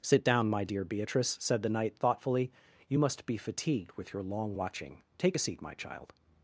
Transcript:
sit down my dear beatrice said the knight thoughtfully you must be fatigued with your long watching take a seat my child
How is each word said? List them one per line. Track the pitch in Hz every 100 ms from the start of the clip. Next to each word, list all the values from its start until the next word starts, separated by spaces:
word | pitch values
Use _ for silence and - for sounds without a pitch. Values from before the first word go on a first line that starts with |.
sit | - 139
down | - 120 110
my | 104
dear | 101 98
beatrice | 90 104 107 135 120 -
said | - 120
the | 107
knight | 110 110 -
thoughtfully | 123 117 135 127 127 - _ _ _
you | 139
must | 143 - -
be | 110
fatigued | - 107 - 127 85 -
with | 92
your | 101
long | 95 104 110
watching | 98 92 - 71 73 _ -
take | 180
a | 180
seat | - 92
my | 80
child | 76 - - - _ _ _